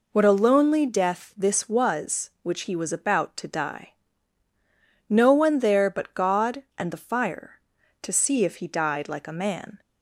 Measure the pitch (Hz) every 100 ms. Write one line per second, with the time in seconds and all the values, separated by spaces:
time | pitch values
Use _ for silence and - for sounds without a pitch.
0 | _ 214 208 202 233 269 294 311 285 208
1 | 180 180 - - 190 202 - 220 247 156
2 | - - - _ 175 175 - 170 160 175
3 | 208 185 147 - 165 156 147 - - _
4 | _ _ _ _ _ _ _ _ _ _
5 | _ 214 247 285 311 294 226 202 196 -
6 | - - 185 196 226 262 _ - 175 165
7 | - 240 226 - - - _ _ _ _
8 | - - - 269 180 - 175 170 156 143
9 | 147 147 151 160 202 175 - 202 _ _